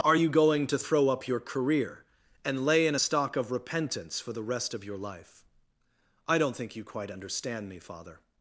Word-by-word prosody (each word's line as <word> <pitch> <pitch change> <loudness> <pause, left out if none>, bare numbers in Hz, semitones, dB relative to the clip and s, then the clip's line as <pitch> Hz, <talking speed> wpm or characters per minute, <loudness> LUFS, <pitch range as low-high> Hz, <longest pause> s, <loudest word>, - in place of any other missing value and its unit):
Are 155 +1 +7
you 165 0 +5
going 155 -2 +5
to 140 +2 +1
throw 140 0 +3
up 130 -1 -1
your 125 -3 -1
career, 135 +3 -1 0.4
and 135 -1 -1
lay 160 +1 +6
in 150 - +1
a 135 - +3
stock 145 -1 +2
of 125 - -2
repentance 150 +3 -3
for 120 - -9
the 115 -1 -7
rest 125 +1 -3
of 100 -3 -8
your 100 -1 -9
life?' 95 -4 -12 0.9
'I 165 0 +5
don't 140 -6 +1
think 115 -2 -9
you 110 - -9
quite 105 -1 -8
understand 100 +3 -6
me, 90 -2 -14
father. - - -16
130 Hz, 205 wpm, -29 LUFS, 110-150 Hz, 0.9 s, Are